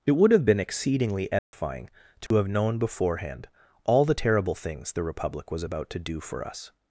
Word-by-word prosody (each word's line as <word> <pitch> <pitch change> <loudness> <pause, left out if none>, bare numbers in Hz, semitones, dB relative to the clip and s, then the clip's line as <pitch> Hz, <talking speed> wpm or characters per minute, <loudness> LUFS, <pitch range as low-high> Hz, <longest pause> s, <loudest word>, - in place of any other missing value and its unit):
It 145 - +7
would 210 +9 +7
have 225 - +6
been 105 -2 +6
exceedingly 105 -2 -1
edifying 65 -3 -5 0.3
to 110 - +1
have 105 -2 +3
known 105 +3 0
beforehand 90 -7 -3 0.4
all 130 +6 +6
the 155 - +4
terrible 110 -9 +1
things 75 -3 -8
the 85 - -3
republic 80 -1 -6
was 80 +2 -5
about 80 -2 -6
to 90 - -6
do 80 -2 -7
for - - -8
us. - - -11
100 Hz, 190 wpm, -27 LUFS, 85-115 Hz, 0.4 s, It